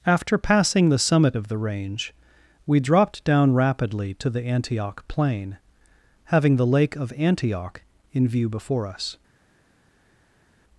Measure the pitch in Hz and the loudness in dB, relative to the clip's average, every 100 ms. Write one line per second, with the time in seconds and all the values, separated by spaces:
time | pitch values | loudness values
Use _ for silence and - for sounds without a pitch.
0 | - 175 - 208 - 208 180 196 170 135 | 2 0 0 -2 2 2 4 4 4 2
1 | - 165 147 117 104 110 110 98 98 104 | 2 4 4 0 -6 -6 -4 -6 -8 -8
2 | - _ _ _ _ _ - 147 127 170 | -12 _ _ _ _ _ 0 0 4 2
3 | 208 - - 147 139 127 131 131 117 104 | 2 -2 0 4 4 4 2 0 -4 -4
4 | 101 95 135 120 120 123 - 113 101 - | -6 -6 -4 -4 -2 -4 -2 -4 -6 -10
5 | - - 147 107 98 98 _ _ _ _ | -8 -2 -2 -2 -8 -14 _ _ _ _
6 | _ _ - 165 147 131 123 139 143 147 | _ _ 0 2 4 2 4 2 0 -2
7 | 123 - 160 180 117 95 90 - _ _ | -10 -2 0 0 -2 -4 -8 -16 _ _
8 | _ 131 127 123 113 110 - 131 101 - | _ -2 0 0 -2 -4 -4 -4 -4 -8
9 | - - _ _ _ _ _ _ _ _ | -12 -12 _ _ _ _ _ _ _ _
10 | _ _ _ _ _ _ _ | _ _ _ _ _ _ _